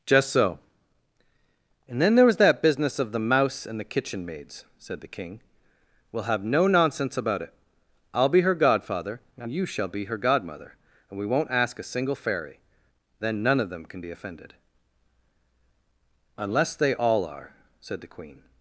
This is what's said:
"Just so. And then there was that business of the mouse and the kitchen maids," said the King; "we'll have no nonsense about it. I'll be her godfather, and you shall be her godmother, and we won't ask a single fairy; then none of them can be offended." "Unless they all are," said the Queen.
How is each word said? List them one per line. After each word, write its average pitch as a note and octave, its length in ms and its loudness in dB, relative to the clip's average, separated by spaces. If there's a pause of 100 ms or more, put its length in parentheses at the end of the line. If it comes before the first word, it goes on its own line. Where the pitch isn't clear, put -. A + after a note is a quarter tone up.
"Just C3+ 240 6
so. G2+ 300 2 (1300)
And B2 140 -2
then G#3 140 6
there B3 100 10
was A3+ 120 4
that E3+ 240 6
business D3 380 2
of A#2 120 -2
the A2+ 80 -2
mouse C3 460 2
and A2 140 -8
the G#2+ 60 -8
kitchen G2+ 400 -6
maids," D#2 400 -14 (140)
said - 220 -12
the - 60 -16
King; F#2 340 -12 (720)
"we'll F#2 120 -6
have G#2+ 200 -2
no C#3+ 240 2
nonsense D#3+ 500 0
about G#2+ 240 -2
it. D2+ 120 -12 (600)
I'll B2+ 160 2
be F3 120 4
her F3+ 140 0
godfather, A2 680 0 (160)
and A#2 140 -8
you F3+ 140 -4
shall G2+ 220 -4
be G2+ 180 -6
her A2 120 -6
godmother, G2 580 -2 (340)
and G2 100 -10
we G2+ 60 -4
won't B2+ 260 -2
ask B2 280 -2
a - 40 -12
single C3 320 -6
fairy; E2+ 440 -6 (600)
then A2 240 -4
none C3 160 2
of G#2 100 -2
them E2+ 160 -12
can F#2 160 -14
be E2+ 120 -10
offended." E2+ 440 -14 (1800)
"Unless A#2 400 -2
they C#3 180 2
all A2 320 2
are," C#2+ 300 -14 (260)
said F#2+ 200 -8
the - 120 -18
Queen. D2 300 -16 (180)